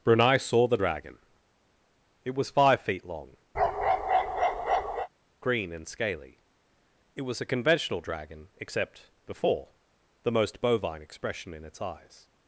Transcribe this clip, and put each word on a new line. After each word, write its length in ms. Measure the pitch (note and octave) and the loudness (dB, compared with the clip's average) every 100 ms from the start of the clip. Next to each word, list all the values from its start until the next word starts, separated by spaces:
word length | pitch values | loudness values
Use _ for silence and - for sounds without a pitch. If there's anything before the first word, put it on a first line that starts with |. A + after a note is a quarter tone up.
Brunei 340 | - A2+ A#2+ C3+ | 6 6 6 4
saw 300 | - A#2 A#2+ | 2 2 4
the 120 | A#2 | 2
dragon. 420 | F#2 D#2 D2 A#1+ _ _ _ _ _ _ _ _ _ _ | 2 -2 -8 -20 _ _ _ _ _ _ _ _ _ _
It 120 | B2+ C3 | -6 -4
was 140 | - | 0
five 300 | - C#3 B2+ | 4 6 6
feet 240 | - F#2 | 2 -4
long, 300 | F2+ E2 C2 - _ - F#5 F#5 - F#5+ - F#5 - - - - - - - - - _ _ _ | -6 -10 -10 -20 _ -2 -2 0 0 0 2 0 0 -2 -2 -2 0 -2 -2 -8 -8 _ _ _
green 300 | B2+ A#2+ F2+ | -2 -2 -4
and 160 | E2 D#2+ | -8 -12
scaly. 520 | - A2+ D#2+ C2 _ _ _ _ _ _ _ _ | -4 -4 -4 -10 _ _ _ _ _ _ _ _
It 60 | - | -10
was 200 | C3 A#2+ | -6 -6
a 80 | - | -2
conventional 500 | C3 B2 E3 - F#2+ | 0 2 2 0 -6
dragon, 460 | E2 D#2+ D#2 D#2 D#2 _ | -6 -8 -10 -16 -18 _
except 540 | A2+ A2+ F#2+ - _ _ - | -6 -4 -4 -8 _ _ -16
before 460 | - D3 - C3+ _ _ _ _ _ | -4 -2 -2 -6 _ _ _ _ _
the 80 | A#2+ | -2
most 320 | A2+ G#2 - | 0 0 -2
bovine 400 | A#2+ A#2 F2+ D#2+ | 0 0 -2 -8
expression 500 | D#2 - A#2 G2 F#2+ | -16 -10 -8 -8 -12
in 120 | D#2 | -14
its 140 | D#2 - | -14 -10
eyes... 500 | G2 D#2+ - - _ _ | -10 -10 -18 -20 _ _